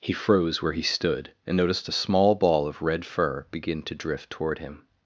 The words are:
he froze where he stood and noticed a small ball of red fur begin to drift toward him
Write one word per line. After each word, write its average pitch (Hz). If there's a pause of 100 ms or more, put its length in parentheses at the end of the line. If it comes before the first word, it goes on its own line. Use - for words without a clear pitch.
he -
froze 87
where 82
he 78
stood 73 (160)
and 92
noticed 90
a 101
small 98
ball 82
of 73
red 82
fur 69
begin 80
to -
drift 73
toward 80
him 73 (240)